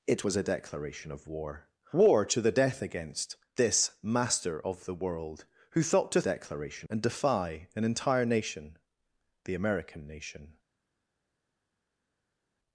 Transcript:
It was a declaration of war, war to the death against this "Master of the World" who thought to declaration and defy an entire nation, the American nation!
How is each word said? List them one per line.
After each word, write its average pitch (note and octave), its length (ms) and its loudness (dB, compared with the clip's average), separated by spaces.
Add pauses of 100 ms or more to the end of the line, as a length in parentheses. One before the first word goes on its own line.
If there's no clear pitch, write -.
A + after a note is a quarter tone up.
It - 180 2
was F#2+ 140 0
a G2 60 2
declaration D2+ 680 -6
of D2 160 -10
war, D#2 420 -10 (240)
war D#3 320 8
to A#2+ 160 0
the A2 100 6
death C3 300 2
against E2+ 560 -6 (200)
this - 440 2
"Master A2 640 0
of F#2 200 -6
the F#2 100 -6
World" E2 500 -6 (280)
who E3 100 2
thought F#3+ 300 2
to F3+ 80 4
declaration - 680 -6
and A2 120 -2
defy F#2+ 760 0
an A2 80 -2
entire B2 420 2
nation, F#2 520 -2 (680)
the F#2 80 -2
American F2 540 -2
nation! D2+ 480 -14 (2250)